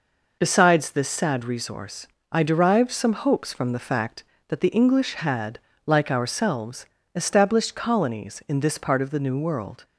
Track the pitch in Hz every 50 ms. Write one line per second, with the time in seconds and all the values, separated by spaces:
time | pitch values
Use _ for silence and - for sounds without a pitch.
0 | _ _ _ _ _ _ _ _ 175 160 - 208 185 175 175 160 - - _ 143
1 | 139 - - - 185 156 139 123 117 120 123 117 117 - - 110 101 98 - -
2 | - _ _ _ _ _ - 160 160 151 160 160 175 180 196 226 247 247 - -
3 | - 233 208 - - 285 254 - - - - - 123 123 120 127 - - 139 117
4 | 107 113 _ - _ _ _ _ _ _ 156 - - 180 - 220 247 254 262 269
5 | 262 - - - 160 156 131 120 107 107 117 - _ _ _ _ _ - 156 151
6 | 147 - 139 123 120 120 - - 233 208 147 120 107 113 127 - - _ _ _
7 | _ _ _ 175 - - - 202 202 196 220 226 220 - - - - 233 240 220
8 | 165 123 113 107 101 104 - - - - 147 139 135 156 - - - - 139 131
9 | 135 135 151 147 139 135 127 139 151 170 156 123 101 95 110 - - _ _